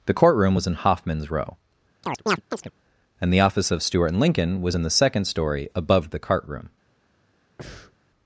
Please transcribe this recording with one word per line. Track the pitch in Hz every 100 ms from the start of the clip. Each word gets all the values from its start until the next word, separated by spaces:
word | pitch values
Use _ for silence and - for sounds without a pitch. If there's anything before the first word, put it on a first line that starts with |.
| -
The |
courtroom | 101 170 131 95
was | 92 92
in |
Hoffman's | 80 98 90 - 78 71
Row; | 76 55 - _ _ _ _ 180 135 220 233 _ 220 - _ _ _ _ _
and | 87
the | 92
office | 98 - 90
of | 85
Stuart | - 92 82
and | 90
Lincoln | 160 156 85 92
was | 90
in | 87
the | 82
second | - 135 104
story | 95 - 78 73 69
above | 92 80 95 80
the | 82
cart | - 95 -
room. | 69 - _ _ _ _ _ _ _ _ - - - - _ _ _